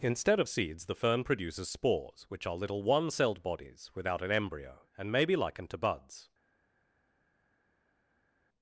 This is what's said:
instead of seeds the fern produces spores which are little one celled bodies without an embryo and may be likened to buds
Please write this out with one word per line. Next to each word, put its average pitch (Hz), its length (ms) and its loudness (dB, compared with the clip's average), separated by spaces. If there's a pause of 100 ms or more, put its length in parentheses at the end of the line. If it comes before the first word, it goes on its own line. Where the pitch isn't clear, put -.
instead 131 360 4
of 160 100 2
seeds 85 380 -2
the 95 100 -4
fern 120 300 2
produces 92 440 -4
spores - 600 0
which - 180 -8
are 87 80 -2
little 101 280 -4
one 147 280 4
celled 113 320 0
bodies 71 520 -8
without 90 260 -2
an 92 100 -2
embryo 82 480 -2 (180)
and 101 140 -6
may 135 140 4
be 185 100 2
likened 90 360 -2
to 95 60 -6
buds 85 520 -4 (2250)